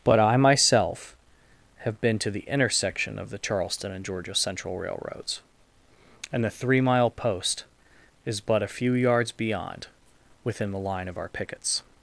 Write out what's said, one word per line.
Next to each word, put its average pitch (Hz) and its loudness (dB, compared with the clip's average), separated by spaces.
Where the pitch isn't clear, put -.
But 113 8
I 110 6
myself 131 4
have 110 -4
been 110 2
to 107 -4
the 98 -8
intersection 107 0
of 92 -10
the 101 -10
Charleston 95 -4
and 95 -10
Georgia 92 -8
Central 92 -2
Railroads, - -8
and 127 0
the 107 0
three 131 2
mile 123 4
post - -4
is 107 -4
but 107 2
a 101 -4
few 123 -2
yards 120 2
beyond, 101 -6
within 107 -4
the 98 -6
line 95 -4
of 90 -10
our 85 -8
pickets. - -6